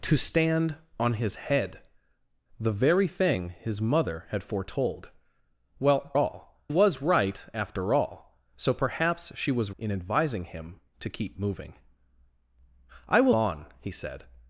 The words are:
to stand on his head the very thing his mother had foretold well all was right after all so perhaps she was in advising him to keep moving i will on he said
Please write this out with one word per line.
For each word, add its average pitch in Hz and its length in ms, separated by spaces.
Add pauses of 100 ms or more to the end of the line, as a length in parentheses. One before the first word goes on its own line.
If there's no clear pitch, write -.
to - 160
stand 160 580 (240)
on 120 140
his 107 220
head 117 460 (760)
the 110 120
very 151 360
thing 110 420
his 104 320
mother 110 480
had 104 140
foretold 98 680 (720)
well 139 380
all - 500
was 175 340
right 131 540
after 104 400
all - 420 (200)
so - 160
perhaps 165 640
she - 140
was 117 280
in 107 120
advising 101 540
him 82 360 (180)
to - 100
keep - 300
moving 98 360 (1300)
i 226 140
will 262 140
on 87 320 (140)
he 101 100
said - 340 (240)